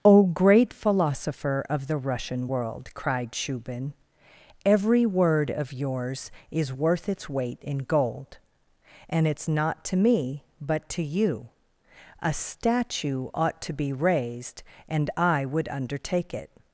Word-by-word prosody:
'O 205 0 +11
great 195 +6 +6
philosopher 150 -8 0
of 140 -2 -2
the 155 0 0
Russian 125 -2 -4
world!' 125 -2 -4
cried 125 -3 -3
Shubin, 130 +2 -5 0.7
'every 215 +4 +5
word 175 -8 +3
of 150 -2 -4
yours 130 -1 -4 0.2
is 155 -4 -2
worth 165 +8 0
its 195 -5 -4
weight 130 -3 -4
in 145 -1 -4
gold, 135 -1 -1 0.7
and 160 0 +2
it's 150 +1 -1
not 155 0 0
to 185 - -1
me 150 - +3 0.2
but 155 +1 -3
to 175 - -2
you 155 - -1 0.8
a 165 - +2
statue 155 - -1
ought 165 0 0
to 165 - -5
be 140 -1 -3
raised, 125 -7 -1 0.3
and 155 -1 0
I 170 -5 +3
would 155 +3 -2
undertake 140 +6 -4
it. - - -8
150 Hz, 135 wpm, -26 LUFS, 130-175 Hz, 0.8 s, O